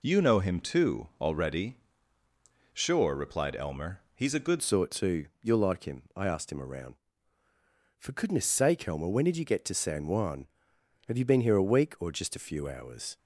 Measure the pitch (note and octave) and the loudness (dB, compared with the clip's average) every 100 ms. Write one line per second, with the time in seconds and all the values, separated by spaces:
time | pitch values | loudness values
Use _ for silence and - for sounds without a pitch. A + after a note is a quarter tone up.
0 | C#3 G3 D#3 G#2+ F#2+ F2 - F3 D3 B1 | 2 4 6 6 4 -2 0 2 2 0
1 | - _ D#2 D#2 D#2+ D#2+ G#2+ B2+ _ _ | -8 _ -2 0 -2 -2 -6 -10 _ _
2 | _ _ _ _ _ _ _ - - E3+ | _ _ _ _ _ _ _ -6 0 4
3 | F2+ C#2 C#2+ E2+ C#2+ G1+ C#2+ C#2 D#2 F#2+ | 2 0 -4 -2 -4 -4 -6 -6 -8 -10
4 | _ _ C3+ D3 C3 E3+ - G2 F2+ - | _ _ -2 -2 0 -2 2 2 2 0
5 | F#2+ E2+ D2 _ A2 A2+ G2 F2+ - C2 | 0 -2 -4 _ 0 2 2 0 -6 -12
6 | C2+ - F#2+ D#2+ - C#2+ C2 C2+ B1+ B1 | -14 -4 -2 -2 -6 -10 -8 -12 -14 -18
7 | _ _ _ _ _ _ _ _ _ _ | _ _ _ _ _ _ _ _ _ _
8 | - C3+ A3 E3+ - - C#3 E3+ - D#2 | -12 -6 0 0 0 4 4 4 -2 -4
9 | E2+ A2 E3 E3 D#3+ G2+ - F#2 - D2+ | 0 2 2 0 -2 -2 -2 -4 -2 -4
10 | D2+ G#2 F#2+ C#2 - _ _ _ _ _ | -2 0 0 -4 -12 _ _ _ _ _
11 | - A#2+ B2+ C3 A#2 G2+ G2 B2+ D3+ - | -6 -2 4 4 6 4 4 4 2 -4
12 | E2+ D2+ - - - D#2 C#2 C2 B1 A#1 | -8 -6 -8 -10 -8 -8 -6 -10 -14 -12
13 | - - | -14 -14